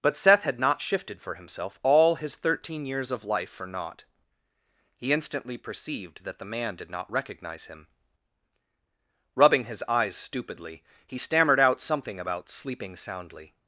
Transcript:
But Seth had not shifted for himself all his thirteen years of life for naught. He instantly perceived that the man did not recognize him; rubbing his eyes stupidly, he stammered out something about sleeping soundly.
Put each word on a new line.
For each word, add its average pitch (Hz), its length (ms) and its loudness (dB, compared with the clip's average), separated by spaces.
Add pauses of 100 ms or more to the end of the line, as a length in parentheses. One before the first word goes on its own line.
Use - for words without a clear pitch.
But 147 160 2
Seth 196 260 6
had 127 160 -2
not 135 220 2
shifted - 400 -4
for 87 140 -8
himself 90 480 -10
all 156 320 6
his 147 200 -8
thirteen 160 500 -4
years 135 260 -4
of 120 120 -4
life 101 260 0
for - 180 -10
naught. 92 380 -8 (920)
He 131 160 0
instantly 139 440 -4
perceived 104 680 -10
that 95 160 -10
the 95 60 -12
man 110 300 -6
did 85 140 -12
not 87 220 -8
recognize 90 540 -6
him; 78 220 -18 (1500)
rubbing 135 300 8
his 110 220 -8
eyes 113 280 2
stupidly, 82 680 -8 (240)
he 131 100 -8
stammered 151 440 4
out 131 220 6
something 127 380 -4
about 90 300 -4
sleeping 110 460 -8
soundly. 85 580 -10 (140)